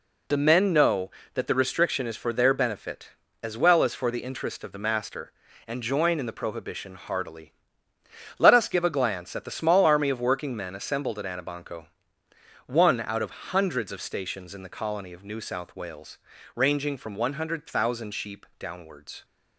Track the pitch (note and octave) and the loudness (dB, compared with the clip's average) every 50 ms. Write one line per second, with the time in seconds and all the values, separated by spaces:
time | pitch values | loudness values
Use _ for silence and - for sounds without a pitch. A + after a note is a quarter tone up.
0 | _ _ _ _ _ _ D3 C#3+ D3 D3+ D#3+ F3+ G3+ G3 E3+ D3+ C#3+ A#2+ G#2+ F#2+ | _ _ _ _ _ _ 0 2 6 6 6 6 6 4 6 6 6 6 4 2
1 | F#2 - - - - _ _ C3 B2 - B2+ B2+ B2+ - - - E3+ D#3+ - - | -2 -6 -10 -20 -20 _ _ -4 0 2 2 2 2 0 2 0 0 0 0 -4
2 | B2 A#2 A2 - - A#2+ A2+ A#2 B2 C3 C3+ B2+ C3 A#2 G#2+ - - F2+ D2 _ | -4 -4 -6 -2 -2 -2 2 4 4 4 4 4 0 -2 -2 -6 -8 -10 -10 _
3 | - - _ _ _ _ _ _ - A2+ G#2+ A2+ D3 F3+ F3 E3+ C#3 A#2+ - - | -14 -20 _ _ _ _ _ _ -10 -8 -2 2 4 4 6 6 4 2 0 -2
4 | C3 A#2+ A2+ A#2+ - B2+ C3 - - A#2+ - - - G2 F2+ G2 G#2 A2 A2+ A2 | -4 -2 -2 -4 -6 -8 -8 -6 -6 -6 -6 -8 -12 -12 -10 -4 -2 -2 -2 -2
5 | G#2+ - - E2 D#2+ - _ _ _ _ - - - - A#2+ B2 A2+ A2+ C3 C#3+ | -4 -6 -12 -12 -12 -12 _ _ _ _ -20 -20 -10 -8 -8 -6 -4 -2 0 2
6 | E3 E3+ E3+ D#3 B2+ A#2 A2 - A#2+ A2 G#2 A#2 F#2+ G2+ F#2 - - F#2+ F#2 F#2 | 2 2 0 0 -4 -6 -6 -4 -4 -4 -4 -4 -8 -8 -10 -8 -10 -12 -14 -14
7 | - - G2 F#2 F2+ E2 D#2+ E2 D#2+ - _ _ _ _ _ _ _ _ _ _ | -6 -4 -2 -2 -2 -4 -8 -14 -16 -16 _ _ _ _ _ _ _ _ _ _
8 | _ _ - - - - - - C#3+ F#3 A#3 A#3+ - - - F3 E3 E3+ D3 C#3 | _ _ -20 -20 -18 -18 -2 8 8 8 8 8 4 2 0 2 2 2 2 2
9 | B2+ A2+ G2+ F2+ F2 - - G#2+ - A#2 - - D#3+ D#3+ F3 G3 F#3+ D#3+ D3+ D3+ | 2 2 2 -2 -6 -8 -8 -8 -8 -8 -8 0 2 4 6 6 6 6 4 4
10 | D3 C#3 C3+ A#2+ B2 B2 B2+ B2+ - C#3 B2 G#2+ F#2+ F#2 F#2 G2 - - C#3+ C#3 | 2 0 0 0 2 2 2 2 0 -6 -4 -4 -6 -6 -8 -10 -4 -4 -4 -2
11 | C#3+ B2+ G#2+ G#2+ G2 F#2+ F#2 F2+ F2 F2+ F2 F2 E2 - E2+ E2 E2 _ _ _ | -2 -2 -4 -4 -6 -6 -6 -6 -6 -8 -10 -10 -10 -10 -12 -12 -12 _ _ _
12 | _ _ _ _ _ _ _ _ _ - - - _ - B2+ D#3 F#3 E3+ C3 A#2 | _ _ _ _ _ _ _ _ _ -20 -20 -20 _ 0 4 6 6 6 6 2
13 | - - A2+ A2+ A2 G2+ - - - - - F#3+ G3+ F#3 C3+ B2+ G#2 F#2 G2+ F#2 | -2 -4 -2 -2 -2 -2 -4 -14 -12 -2 0 0 0 2 0 -2 -2 -2 -6 -10
14 | - - - G#2 F#2+ F2+ - G2 F#2 F2+ G2+ F#2+ F#2+ G2 - - A#2 G#2+ G#2+ G#2 | -8 -6 -4 -4 -4 -4 -6 -8 -10 -10 -10 -10 -12 -12 -6 -4 -4 -2 -2 -4
15 | G2 F2+ F2 F2+ G2 G2+ G#2+ A2+ - - A#2+ F2+ F2 - - F#2 F2 E2+ D#2+ D2+ | -6 -8 -12 -12 -10 -8 -8 -8 -6 -6 -6 -6 -6 -8 -8 -8 -8 -8 -8 -10
16 | D2+ - - _ _ _ - - - - _ A#2 B2+ C#3 D3 C#3+ C3+ D3 C#3+ C3 | -14 -16 -20 _ _ _ -20 -20 -20 -14 _ 2 2 2 2 2 0 -4 -4 -4
17 | - A2 G2+ G2 A#2 C3+ C#3+ C#3+ D#3+ D#3+ E3 D3+ _ - - A#2 A2 A#2+ B2 A2+ | -8 -10 -2 -2 -2 -2 -2 -4 -4 -6 -6 -8 _ -4 0 0 2 2 0 -2
18 | A#2 G#2+ G2+ - - G#2 G2+ G2 - _ _ _ - F2 E2+ F2+ E2 D#2 D2+ D2 | -6 -8 -6 -8 -8 -8 -10 -12 -16 _ _ _ -10 -8 -8 -10 -12 -16 -16 -16
19 | D2 - - - - _ _ _ _ _ _ | -16 -16 -16 -16 -18 _ _ _ _ _ _